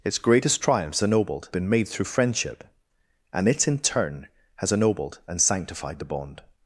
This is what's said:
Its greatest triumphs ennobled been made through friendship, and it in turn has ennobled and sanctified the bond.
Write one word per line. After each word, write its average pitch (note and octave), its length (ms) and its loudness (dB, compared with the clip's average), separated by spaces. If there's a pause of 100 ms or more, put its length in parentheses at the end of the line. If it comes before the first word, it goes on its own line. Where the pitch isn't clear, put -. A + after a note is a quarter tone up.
Its - 140 -2
greatest A#2+ 440 4
triumphs F2 400 0
ennobled G2+ 500 0
been F#2 180 -2
made A2+ 180 2
through - 180 -4
friendship, A#2+ 580 0 (680)
and F#2 160 2
it C3+ 200 2
in D3 100 0
turn D2 500 -2 (280)
has - 160 -2
ennobled G2+ 560 0
and F2+ 120 -6
sanctified - 600 -2
the - 60 -6
bond. C#2+ 360 -8 (240)